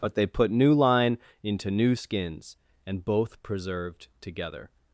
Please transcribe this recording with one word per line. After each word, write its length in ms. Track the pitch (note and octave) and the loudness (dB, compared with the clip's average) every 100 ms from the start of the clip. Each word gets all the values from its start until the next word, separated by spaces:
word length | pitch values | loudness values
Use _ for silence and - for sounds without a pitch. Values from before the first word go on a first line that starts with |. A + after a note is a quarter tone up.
But 140 | G#2+ | -2
they 100 | - | 0
put 260 | G2+ - A2 | 0 2 2
new 220 | A#2 C#3 | 4 4
line 440 | D3 C3 B2 A#2+ A#2 - _ | 6 4 4 2 -2 -8 _
into 280 | G#2 G2+ G2+ | -6 -4 -2
new 240 | G2 B2 | 2 2
skins, 640 | A#2+ - G#2 F2 D#2 - - _ _ - | 0 -2 -4 -4 -8 -16 -20 _ _ -10
and 200 | F#2+ F2 | -8 -2
both 360 | G#2 A2+ - | 0 -2 -8
preserved 640 | - G2+ F#2 F2+ F2 F2 - _ | -10 -8 -6 -8 -8 -12 -20 _
together. 500 | - E2+ E2 D#2 - _ _ | -14 -10 -10 -12 -18 _ _